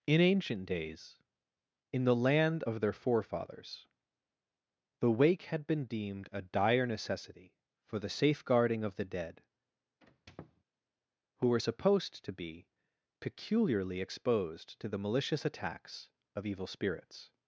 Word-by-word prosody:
In 155 +2 +6
ancient 175 - +4
days, 80 -4 -6 0.7
in 130 0 0
the 125 -1 +6
land 155 +6 +4
of 110 -1 -3
their 105 -2 +1
forefathers, 115 0 -3 1.1
the 120 - +5
wake 150 - +4
had 155 -2 -4
been 150 -5 -1
deemed 100 -3 -7
a 100 - -6
dire 110 +7 +3
necessity 110 -4 -6 0.3
for 110 - -5
the 100 -1 -6
safeguarding 120 -6 +3
of 100 -3 -5
the 105 - -4
dead, - - -8 1.9
who 125 - +2
were 120 -1 +3
supposed 190 - +1
to - - -8
be 85 -1 -12 0.5
peculiarly 100 - 0
exposed - - -2
to - - -6
the 105 - -4
malicious 135 +9 -1
attacks 155 - -6 0.2
of 100 - -6
evil 100 -3 -5
spirits. - - -6
115 Hz, 125 wpm, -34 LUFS, 100-145 Hz, 1.9 s, In